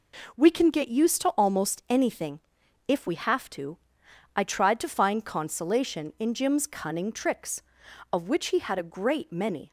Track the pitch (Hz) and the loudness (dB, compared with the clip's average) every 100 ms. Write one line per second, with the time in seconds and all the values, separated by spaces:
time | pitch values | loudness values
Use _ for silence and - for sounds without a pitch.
0 | _ - - - 320 - 339 302 277 233 | _ -20 -18 6 6 8 4 4 -2 2
1 | 330 - - - 202 190 196 - _ 247 | 2 2 0 2 2 2 0 -4 _ 2
2 | 254 - 156 147 _ _ _ _ - 277 | 2 0 -8 -8 _ _ _ _ -2 -2
3 | - 170 - 233 - - 139 170 _ _ | -2 -4 -2 -2 -4 -10 -10 -12 _ _
4 | _ - _ - 196 - 196 233 - - | _ -20 _ -4 -4 2 2 2 -2 2
5 | 196 214 - 175 156 - 165 233 269 165 | 2 2 -4 -4 -4 -6 0 0 0 -6
6 | 156 _ 220 226 269 285 - - 160 160 | -10 _ -4 0 0 0 -2 -6 -6 -4
7 | 202 - - - - - _ _ - - | -4 -4 -4 -4 -8 -12 _ _ -20 -20
8 | - 180 170 339 - 359 - 185 170 185 | -4 -4 0 -2 0 -2 0 -4 -4 -2
9 | 214 311 - 170 214 151 - | -2 -2 -4 -4 -2 -4 -8